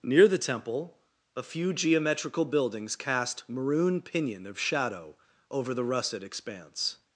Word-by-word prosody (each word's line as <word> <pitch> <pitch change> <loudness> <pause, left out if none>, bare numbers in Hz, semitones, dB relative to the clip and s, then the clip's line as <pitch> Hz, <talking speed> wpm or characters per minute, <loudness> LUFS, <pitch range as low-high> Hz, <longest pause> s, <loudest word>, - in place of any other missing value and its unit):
Near 395 +4 +9
the - - +1
temple - - -4 0.4
a - - -4
few 175 +3 -2
geometrical 160 -1 +2
buildings 120 -8 -1
cast 125 -2 -2
maroon 150 +8 +1
pinion 115 - -4
of 100 - -11
shadow 100 - -1 0.4
over 130 -2 -2
the 125 - -1
russet 125 -5 -1
expanse. 95 - -5
130 Hz, 135 wpm, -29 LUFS, 120-160 Hz, 0.4 s, Near